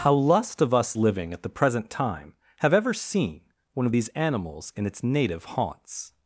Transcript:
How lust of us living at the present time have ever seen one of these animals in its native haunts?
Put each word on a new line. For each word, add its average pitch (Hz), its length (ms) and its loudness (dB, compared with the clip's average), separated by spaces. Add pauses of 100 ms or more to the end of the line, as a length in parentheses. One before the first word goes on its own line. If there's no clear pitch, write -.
How 143 140 6
lust 160 460 2
of 127 120 4
us 120 240 0
living 98 380 2
at 85 100 -12
the - 60 -8
present 120 420 0
time 87 440 -6 (240)
have 151 140 4
ever 220 200 2
seen 113 480 -4 (320)
one 127 120 -2
of 117 80 2
these 113 180 0
animals 98 680 -4
in 104 80 -2
its - 180 -4
native 120 540 -2
haunts? - 560 -8 (120)